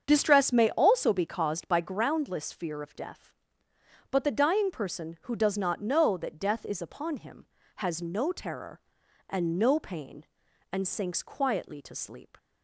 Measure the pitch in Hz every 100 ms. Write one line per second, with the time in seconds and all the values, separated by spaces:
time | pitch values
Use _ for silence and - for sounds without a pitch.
0 | - 294 - 277 269 240 226 - 302 508
1 | 240 190 165 - 156 160 - 175 170 190
2 | 247 320 262 160 - - 160 151 147 -
3 | - - _ _ _ _ _ _ _ -
4 | _ 269 277 220 294 403 392 - 196 -
5 | 160 165 - 214 214 202 185 170 208 294
6 | 285 180 147 160 196 226 - 202 165 -
7 | 320 302 139 - - _ _ - 185 160
8 | 170 185 302 - 185 135 90 - _ _
9 | _ _ - 190 170 170 233 302 - 165
10 | 139 - - _ _ _ _ 196 190 -
11 | 185 175 - - 269 196 - 147 - 139
12 | - 123 - - _ _